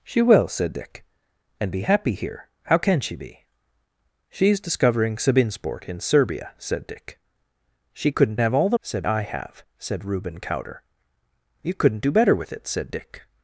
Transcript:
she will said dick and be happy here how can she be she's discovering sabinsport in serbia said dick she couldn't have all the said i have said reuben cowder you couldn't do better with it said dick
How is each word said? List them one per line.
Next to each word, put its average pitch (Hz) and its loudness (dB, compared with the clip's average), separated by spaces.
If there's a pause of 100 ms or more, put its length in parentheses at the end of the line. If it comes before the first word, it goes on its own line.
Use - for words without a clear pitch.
she - 0
will 202 6
said - -4
dick - -12 (540)
and 98 -4
be 92 -4
happy 147 0
here - -8 (140)
how 165 2
can 170 0
she - -8
be 65 -16 (840)
she's 196 2
discovering 113 0
sabinsport 117 0
in 90 -8
serbia - 2
said - -6
dick - -16 (720)
she - 0
couldn't 110 2
have 113 2
all 165 2
the 233 2
said 85 -4
i 107 0
have - -10 (160)
said 92 -6
reuben 90 -4
cowder - -6 (800)
you 185 -4
couldn't 110 2
do 135 0
better 208 4
with 82 -4
it - -12
said - -6
dick - -12 (220)